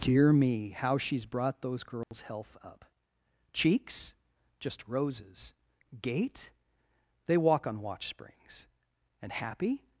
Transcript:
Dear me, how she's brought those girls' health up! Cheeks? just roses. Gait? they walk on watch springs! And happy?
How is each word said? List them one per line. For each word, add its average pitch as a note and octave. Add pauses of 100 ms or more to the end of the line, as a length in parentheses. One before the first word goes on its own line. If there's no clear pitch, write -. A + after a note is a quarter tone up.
Dear C#3+
me, B2
how C3
she's A#2+
brought B2+
those B2+
girls' -
health -
up! F#2+ (680)
Cheeks? - (440)
just -
roses. A#2 (480)
Gait? C#3+ (760)
they E3+
walk D#3+
on G#2+
watch G2+
springs! - (560)
And G2+
happy? F#3+ (160)